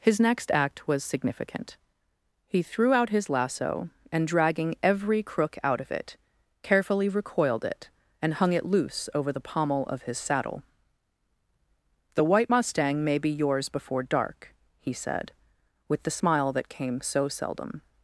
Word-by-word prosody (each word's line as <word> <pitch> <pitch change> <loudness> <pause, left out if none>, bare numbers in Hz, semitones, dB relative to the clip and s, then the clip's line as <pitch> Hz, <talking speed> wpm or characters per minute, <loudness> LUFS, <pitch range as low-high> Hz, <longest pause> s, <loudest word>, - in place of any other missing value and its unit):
His 225 -1 +5
next 230 +1 +3
act 140 -1 +1
was 145 -2 +1
significant. - - -5 0.7
He 185 -2 +1
threw 230 +9 +2
out 240 -4 +4
his 210 -4 +1
lasso 130 +4 -1 0.2
and, 160 0 +1
dragging 160 0 +2
every 205 +3 +3
crook 155 -7 -2
out - - +2
of - - -10
it, - - -6 0.5
carefully 195 0 +3
recoiled 205 +1 0
it, - - -6 0.3
and 155 0 0
hung 180 +3 +3
it 170 - +1
loose 195 +3 0
over 145 0 0
the 135 -2 -9
pommel 140 -4 0
of 130 -1 -6
his 120 0 -5
saddle. - - -2 1.5
"The 155 - +5
White 205 +9 +5
Mustang 155 -12 +2
may 145 -1 +2
be 155 +1 0
yours 140 -2 0
before 130 -2 -3
dark," 130 - -3 0.2
he - - -5
said - - -5 0.5
with 150 - -1
the 160 - -2
smile 145 -6 +2
that - - -3
came 130 0 -5
so 140 0 +1
seldom. 140 - -7
160 Hz, 155 wpm, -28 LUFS, 140-195 Hz, 1.5 s, His